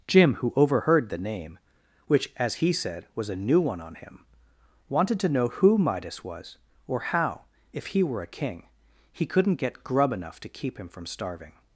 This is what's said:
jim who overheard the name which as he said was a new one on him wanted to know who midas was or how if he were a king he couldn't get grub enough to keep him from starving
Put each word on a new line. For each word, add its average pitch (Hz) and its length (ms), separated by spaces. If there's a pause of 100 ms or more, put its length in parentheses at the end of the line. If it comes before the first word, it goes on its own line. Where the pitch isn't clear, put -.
jim 170 280
who 120 200
overheard 139 540
the - 80
name 92 420 (480)
which - 300
as 120 180
he 170 180
said 90 420
was 107 140
a 98 60
new 117 260
one 110 180
on 80 160
him - 300 (640)
wanted 190 300
to 180 100
know 127 180
who 202 300
midas 95 460
was 85 340 (300)
or 131 120
how 160 460 (260)
if - 160
he 190 160
were 127 180
a 85 60
king 101 400 (440)
he - 140
couldn't 185 300
get - 280
grub 135 280
enough 90 280
to 110 100
keep - 300
him 92 100
from 87 160
starving 85 480 (220)